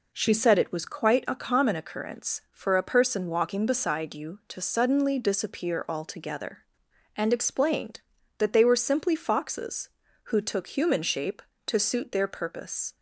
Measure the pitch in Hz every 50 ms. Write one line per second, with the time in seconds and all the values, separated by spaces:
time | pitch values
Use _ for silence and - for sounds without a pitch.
0 | _ _ _ - - 240 214 214 - 247 208 185 - - - 170 - - - -
1 | - 214 233 - - - 262 - - - 240 247 269 240 180 - - - - -
2 | - - - - - - - - _ _ _ - - 196 190 185 185 - - 247
3 | 247 - - 196 185 175 165 170 165 - - 196 214 226 254 - - 180 151 156
4 | 160 160 - 151 151 156 190 - _ _ - 185 - - - 233 240 247 269 285
5 | 277 277 277 262 214 202 196 - - 202 - - - 175 170 160 - - 160 156
6 | 160 - - 160 - 147 147 139 - - - - _ _ _ _ _ _ _ _
7 | _ _ _ - 214 220 240 226 - - - - 277 330 311 123 92 214 - -
8 | _ _ _ _ _ _ _ _ 214 214 - 220 226 240 240 240 - - 277 311
9 | - 359 330 320 - - 214 - 415 - - - - - - - - - _ _
10 | _ _ _ _ _ - - 214 214 - - 190 175 - - 285 302 349 254 165
11 | 170 - - 135 143 175 - - - _ _ _ _ - - 208 - - - 240
12 | - - - 196 196 196 - - 180 165 - 175 - - - - - - _ _